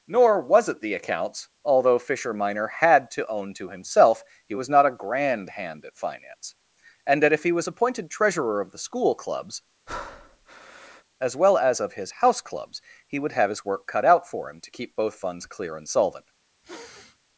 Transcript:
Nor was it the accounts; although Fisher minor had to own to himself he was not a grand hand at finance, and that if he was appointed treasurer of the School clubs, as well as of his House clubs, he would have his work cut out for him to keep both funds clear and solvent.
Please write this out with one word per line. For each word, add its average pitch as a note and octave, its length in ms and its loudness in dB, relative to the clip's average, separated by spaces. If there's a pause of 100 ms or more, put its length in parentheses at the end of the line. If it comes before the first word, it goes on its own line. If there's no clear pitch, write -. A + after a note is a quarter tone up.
Nor G#3+ 340 4
was F#3 260 4
it C#3+ 140 -6
the G#2+ 140 -4
accounts; - 540 -6 (140)
although B2+ 360 4
Fisher B2 340 -4
minor G#2 340 -4
had D3 440 4
to - 160 -6
own G2+ 260 -6
to - 160 -12
himself A2+ 540 4 (220)
he - 100 -8
was C3 140 -8
not C#3+ 160 6
a C#3 60 2
grand A#2 580 -4
hand E2 340 -12
at - 140 -20
finance, C2 580 -12 (500)
and C#3+ 160 2
that D3+ 120 4
if D#3 100 -2
he F3 80 0
was E3+ 160 0
appointed A3+ 420 -4
treasurer D3+ 520 0
of F2+ 100 -8
the - 60 -20
School A3 360 -2
clubs, D2 480 -8 (1600)
as B2+ 160 -4
well F#3 200 4
as B2+ 220 2
of G#2 140 -4
his G2 180 -10
House - 320 2
clubs, - 400 -12 (260)
he C#3+ 120 -8
would C#3+ 140 -4
have G#2+ 180 2
his G#2 120 -8
work G2 240 -6
cut G#2+ 200 -2
out E3+ 200 4
for D2 220 -10
him D#2+ 100 -18
to - 120 -20
keep - 240 -14
both G#2+ 180 -2
funds F2 320 -10
clear E2 320 -10
and D#2 100 -16
solvent. F#2+ 440 -2 (1080)